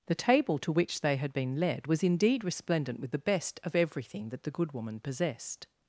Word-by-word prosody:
The 170 - +2
table 240 - +4
to 160 - -2
which 175 +2 +1
they 145 -3 +3
had 145 +1 -3
been 135 -1 -2
led 165 -4 0
was 160 +4 +2
indeed 210 +6 +4
resplendent 160 -6 -2
with 135 - -7
the 145 +2 -4
best 195 -7 0
of 175 -1 -6
everything 140 -10 -1
that 130 - -10
the 150 - -4
good 160 0 -3
woman 110 -3 -7
possessed. 135 +2 -4
155 Hz, 215 wpm, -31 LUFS, 135-175 Hz, -, table